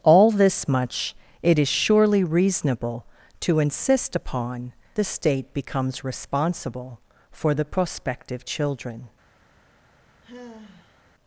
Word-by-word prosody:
All 185 Hz, +8 st, +9 dB
this 200 Hz, -3 st, +3 dB
much 130 Hz, -3 st, -1 dB, 0.3 s
it 170 Hz, -2 st, +5 dB
is 145 Hz, -, +3 dB
surely 210 Hz, +5 st, +4 dB
reasonable 150 Hz, -10 st, 0 dB, 0.4 s
to 165 Hz, -3 st, +2 dB
insist 175 Hz, -, +1 dB
upon 125 Hz, -5 st, -5 dB, 0.2 s
the 210 Hz, -2 st, 0 dB
State 140 Hz, -8 st, -2 dB
becomes 135 Hz, -2 st, -4 dB
responsible 130 Hz, -3 st, -4 dB, 0.3 s
for 150 Hz, -2 st, -1 dB
the 150 Hz, +1 st, -1 dB
prospective 130 Hz, -7 st, -5 dB
children. 125 Hz, -5 st, -5 dB
145 Hz, 95 wpm, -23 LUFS, 125-180 Hz, 0.4 s, All